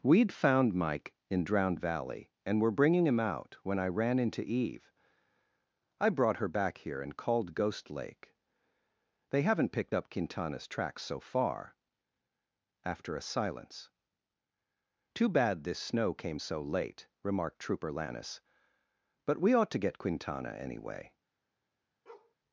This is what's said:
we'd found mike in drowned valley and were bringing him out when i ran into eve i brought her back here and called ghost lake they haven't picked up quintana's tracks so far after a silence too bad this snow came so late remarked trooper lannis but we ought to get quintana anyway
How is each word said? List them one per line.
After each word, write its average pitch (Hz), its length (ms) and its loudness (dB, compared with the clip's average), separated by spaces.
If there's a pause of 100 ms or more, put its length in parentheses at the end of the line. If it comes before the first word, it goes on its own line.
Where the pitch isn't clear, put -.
we'd 190 280 8
found 131 420 4
mike 80 400 0 (160)
in 92 140 2
drowned 95 360 2
valley 73 520 -4 (120)
and 107 160 0
were 110 120 4
bringing 160 340 4
him 123 140 2
out 98 420 -4
when 98 160 -2
i 92 100 0
ran 113 320 0
into 120 240 -2
eve 101 480 -4 (1080)
i 220 100 2
brought 127 280 2
her 104 100 -2
back 92 320 -2
here 71 200 -6
and 71 160 -8
called 117 380 -2
ghost - 380 -2
lake - 420 -12 (960)
they 139 140 2
haven't 170 280 2
picked 107 240 -2
up 92 160 -2
quintana's 82 600 -6
tracks - 340 -6
so - 160 -6
far 67 560 -4 (1080)
after 87 320 -6
a 69 60 -4
silence - 680 -6 (1200)
too 226 160 2
bad 110 340 2
this 87 140 -2
snow 113 340 0
came 78 260 -6
so 76 240 -6
late 73 460 -4 (160)
remarked 95 360 -2
trooper 87 320 -4
lannis 65 500 -8 (840)
but 147 140 0
we 220 160 6
ought 226 160 4
to 101 140 0
get 92 120 0
quintana 69 540 -4
anyway 53 640 -8 (1400)